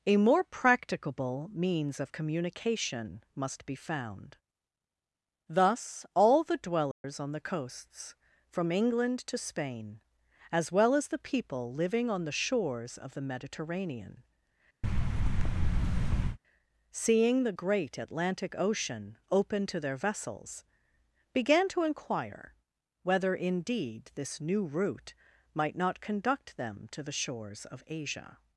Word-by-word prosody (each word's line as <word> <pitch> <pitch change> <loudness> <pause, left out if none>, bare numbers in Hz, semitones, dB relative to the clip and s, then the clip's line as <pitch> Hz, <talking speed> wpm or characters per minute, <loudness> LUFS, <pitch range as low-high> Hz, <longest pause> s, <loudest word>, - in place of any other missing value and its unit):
A 205 0 +8
more 255 - +8
practicable 150 - +2
means 165 -5 0
of 140 - -4
communication 155 - -2
must 135 -1 -6
be 140 - -5
found. 130 - -7 1.1
Thus 185 +7 +3
all 265 +10 +9
the 340 +1 0
dwellers 150 - -2
on 145 0 -5
the 155 - -6
coasts, 140 -11 -7 0.3
from 170 -2 0
England 240 +5 +3
to 245 - -2
Spain, 115 - -6 0.5
as 165 -1 +1
well 220 +8 +7
as 290 -2 +2
the 315 - -3
people 135 - -3
living 185 - +1
on 190 -5 -1
the 150 - -4
shores 130 - 0
of 135 -1 -13
the 145 - -7
Mediterranean, 135 - -6 2.7
seeing 230 +3 +5
the 230 -4 +1
great 180 -4 -1
Atlantic 175 - -3
ocean 125 - -1
open 200 +2 +3
to 185 -2 -3
their 135 -4 -3
vessels, 205 +10 -4 0.7
began 300 +9 +6
to 360 - 0
inquire, 305 -4 -3 0.5
whether 190 +1 +3
indeed 180 - -2
this 140 -2 -6
new 185 +7 0
route 175 +1 -3 0.4
might 155 -1 0
not 180 +2 0
conduct 240 +7 -1
them 110 -5 -8
to - - -8
the 145 0 -8
shores 110 -8 -4
of 125 - -14
Asia. 155 -3 -6
170 Hz, 120 wpm, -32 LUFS, 135-210 Hz, 2.7 s, all